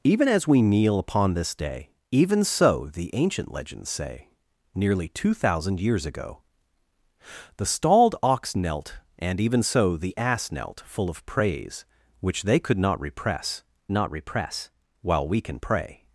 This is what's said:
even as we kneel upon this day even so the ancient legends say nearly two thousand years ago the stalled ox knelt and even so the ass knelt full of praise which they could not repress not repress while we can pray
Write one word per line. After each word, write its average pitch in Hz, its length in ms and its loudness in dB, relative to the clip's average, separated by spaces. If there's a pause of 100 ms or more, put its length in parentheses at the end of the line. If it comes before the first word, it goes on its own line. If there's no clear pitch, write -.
even 220 240 4
as 220 200 2
we 135 160 6
kneel 107 340 4
upon 95 380 0
this 85 180 -4
day 67 360 -8 (220)
even 190 320 4
so 78 480 2
the 85 220 -8
ancient 156 380 -2
legends 64 360 -10
say 62 420 -10 (440)
nearly 95 340 0
two 214 280 -2
thousand 90 440 0
years 98 280 0
ago - 340 -10 (1160)
the 98 100 -4
stalled 214 560 4
ox 131 320 0
knelt 80 420 -4 (220)
and 90 200 -2
even 117 220 2
so 98 360 2
the 90 200 -6
ass 120 340 -2
knelt - 360 -10
full 98 200 -4
of 82 200 -8
praise - 580 -4 (340)
which 92 220 -2
they 110 180 2
could 104 200 0
not 95 200 2
repress - 600 -6 (300)
not 101 180 0
repress - 580 -8 (340)
while 78 260 0
we 107 140 0
can - 180 -10
pray - 420 -4 (120)